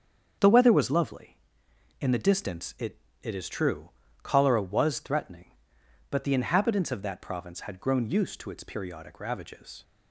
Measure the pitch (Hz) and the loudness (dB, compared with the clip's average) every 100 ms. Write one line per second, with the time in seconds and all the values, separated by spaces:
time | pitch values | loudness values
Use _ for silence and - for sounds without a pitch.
0 | _ _ _ _ 202 233 247 175 120 156 | _ _ _ _ 6 8 8 6 4 0
1 | 156 - - _ _ _ _ _ _ _ | 0 -6 -18 _ _ _ _ _ _ _
2 | 127 120 190 190 110 85 - - 113 - | 0 2 2 2 -2 -8 -12 -8 -10 -10
3 | _ _ 117 98 - - 151 78 78 _ | _ _ -8 -8 -8 -2 -2 -2 -10 _
4 | _ _ - 139 139 117 92 104 151 135 | _ _ 0 2 4 2 2 0 0 -2
5 | - 156 - 87 - _ _ _ _ _ | -4 -4 -4 -20 -20 _ _ _ _ _
6 | _ 139 139 131 110 175 208 202 165 107 | _ -4 0 0 2 0 2 -2 -2 -4
7 | 98 92 - 90 87 82 - 92 131 131 | -6 -8 -8 -8 -8 -12 -12 -6 -2 0
8 | 113 180 196 - 104 87 - 107 92 82 | 0 -2 -2 -6 -12 -12 -10 -8 -8 -10
9 | 80 - 107 113 85 - - - _ _ | -16 -12 -8 -8 -8 -16 -18 -20 _ _
10 | _ | _